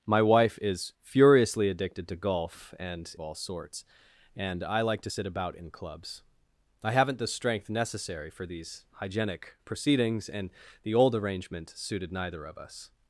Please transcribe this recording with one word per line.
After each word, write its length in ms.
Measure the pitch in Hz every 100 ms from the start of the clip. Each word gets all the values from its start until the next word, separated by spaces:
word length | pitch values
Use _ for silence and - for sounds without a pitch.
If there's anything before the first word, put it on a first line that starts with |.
My 160 | - 107
wife 360 | 110 113 117 -
is 320 | 104 90 - _
furiously 680 | - 131 139 139 113 113 101
addicted 380 | 90 95 - 87
to 80 |
golf 580 | 90 98 90 82 - - -
and 340 | 90 87 82 -
all 160 | 80
sorts, 480 | - - 87 76 - - _ _ _ _
and 280 | - 95 90
I 180 | 85 110
like 200 | 113 104
to 80 | 101
sit 200 | - 98
about 280 | 92 90
in 160 | 80 85
clubs 520 | - 85 78 - - _ _ _ _ _ _
I 100 | 110
haven't 260 | 123 135 127
the 80 | 113
strength 420 | - 123 110 -
necessary 640 | 110 117 104 - 82 78
for 160 | - 90
these 400 | 85 82 - _
hygienic 640 | - 101 101 107 85 - _ -
proceedings 640 | 110 147 139 113 113 -
and 180 | 104 95 - - -
the 120 | 110
old 200 | 113 131
arrangement 560 | 113 101 95 - 85 82 -
suited 340 | - 101 87
neither 360 | 92 90 82 73
of 100 | -
us. 340 | - - - _